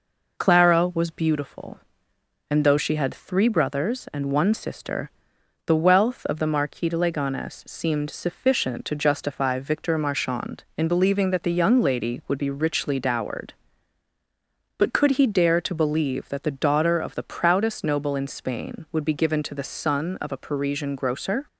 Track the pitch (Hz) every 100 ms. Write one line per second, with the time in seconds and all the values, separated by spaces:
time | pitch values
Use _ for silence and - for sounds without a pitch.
0 | _ _ _ _ - 175 175 170 180 170
1 | 170 - 160 151 143 - - - _ _
2 | _ _ _ _ _ 151 143 147 - 151
3 | 139 - - 180 226 202 143 139 170 254
4 | - 143 139 139 185 220 - - - -
5 | 151 _ _ _ _ _ - 160 170 185
6 | 226 - - 156 156 151 147 - 165 165
7 | 175 165 139 131 127 - - - 165 151
8 | 147 - 170 - 254 262 - 120 - 147
9 | 151 147 - - 135 131 135 156 - 160
10 | 147 139 - 123 - - _ - 160 175
11 | 190 196 190 180 175 175 170 254 165 127
12 | 120 120 - 143 139 139 160 - - 135
13 | 131 120 110 - - _ _ _ _ _
14 | _ _ _ _ _ _ _ - - -
15 | 285 269 262 190 170 170 - 156 151 156
16 | 143 131 - 139 156 139 151 147 165 170
17 | - - - - 170 185 220 - 151 147
18 | 143 139 135 - - 117 80 - 160 160
19 | 151 151 160 151 147 139 131 - 156 143
20 | 165 185 - 135 - 143 143 143 143 139
21 | 127 131 - 226 294